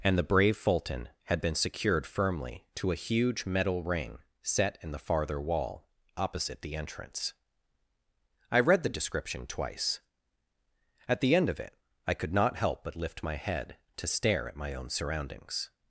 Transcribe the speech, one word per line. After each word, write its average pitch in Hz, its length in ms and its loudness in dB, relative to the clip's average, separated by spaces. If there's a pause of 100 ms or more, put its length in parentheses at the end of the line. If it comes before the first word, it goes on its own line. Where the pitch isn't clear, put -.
And 95 140 4
the 85 140 0
brave 101 260 6
Fulton 78 520 0 (160)
had 82 160 0
been 80 140 0
secured - 520 0
firmly 85 580 -2 (100)
to 92 160 0
a 82 100 -2
huge 117 440 0
metal 92 380 0
ring 78 360 -2 (220)
set - 400 0
in 80 100 -6
the 73 80 -6
farther 78 400 0
wall, 73 480 -2 (300)
opposite - 460 -4
the 76 120 -6
entrance. - 580 -8 (1160)
I 120 80 6
read 165 240 6
the - 60 2
description 76 560 -4
twice. - 560 -4 (1040)
At 123 140 0
the 135 140 6
end 175 140 4
of 78 100 -4
it 53 160 -12 (320)
I 90 80 2
could 85 180 -4
not 104 240 4
help 85 260 0
but 82 120 -6
lift 82 280 -6
my 78 120 -2
head 73 420 -6 (200)
to - 100 -6
stare 73 420 0
at 67 80 -14
my 73 160 -4
own 64 160 -8
surroundings. 71 840 -6 (180)